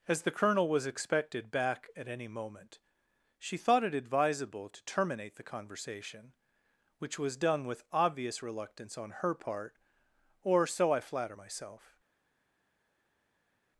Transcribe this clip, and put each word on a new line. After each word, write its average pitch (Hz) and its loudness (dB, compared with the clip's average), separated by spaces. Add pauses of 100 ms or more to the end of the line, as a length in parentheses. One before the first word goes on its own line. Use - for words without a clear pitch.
As 165 2
the 165 2
Colonel 202 4
was 147 2
expected 131 -2
back 127 0
at 127 -10
any 123 -8
moment 107 -10 (580)
she - -6
thought 240 6
it 175 0
advisable 131 0
to - -20
terminate 123 -2
the - -14
conversation, 107 -10 (680)
which - -6
was 139 0
done 151 2
with 120 -4
obvious 143 0
reluctance 110 -8
on 107 -8
her - -2
part, 107 -6 (680)
or 180 6
so 165 4
I 131 4
flatter 113 -4
myself. 104 -14 (1900)